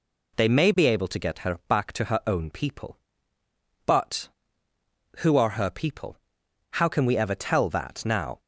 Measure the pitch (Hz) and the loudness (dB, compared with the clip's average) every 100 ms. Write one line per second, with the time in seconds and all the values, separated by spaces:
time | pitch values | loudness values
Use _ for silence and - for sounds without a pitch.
0 | _ _ _ - 113 127 185 190 143 107 | _ _ _ 0 4 6 4 4 4 2
1 | 92 90 85 - 92 85 _ 107 - - | -2 -4 -6 -4 -4 -4 _ -2 0 -6
2 | 110 110 - 92 80 - 147 - - - | -2 0 0 -2 -4 -6 -8 -6 -16 -18
3 | _ _ _ _ _ _ _ _ - 147 | _ _ _ _ _ _ _ _ 0 0
4 | - - - _ _ _ _ _ _ _ | 0 -10 -12 _ _ _ _ _ _ _
5 | _ - 165 143 113 107 95 - 160 - | _ -4 2 4 2 0 -4 -2 -8 -8
6 | - - _ _ _ _ _ - 170 - | -14 -16 _ _ _ _ _ -2 0 2
7 | 123 117 104 98 - 156 98 87 - - | 2 2 0 -4 0 0 0 -2 -6 -8
8 | 110 107 69 55 | -2 -2 -4 -10